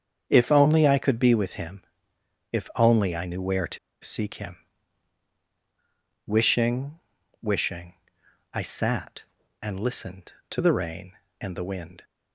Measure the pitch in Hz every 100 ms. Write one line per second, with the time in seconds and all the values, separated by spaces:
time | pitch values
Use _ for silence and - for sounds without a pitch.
0 | _ _ _ 127 - 147 143 156 151 139
1 | - 117 127 117 98 - 85 98 _ _
2 | _ _ _ _ _ 110 - - 117 113
3 | 98 85 90 90 92 95 85 - _ _
4 | - - 104 - 101 90 _ _ _ _
5 | _ _ _ _ _ _ _ _ _ _
6 | _ _ - 107 - - 117 123 139 160
7 | _ _ _ _ 107 98 - 87 87 _
8 | _ _ _ _ _ 107 92 - 113 120
9 | - - _ _ _ _ 107 95 117 -
10 | 92 92 - _ _ - 170 110 82 87
11 | 90 _ _ _ 98 87 90 92 85 92
12 | _ _ _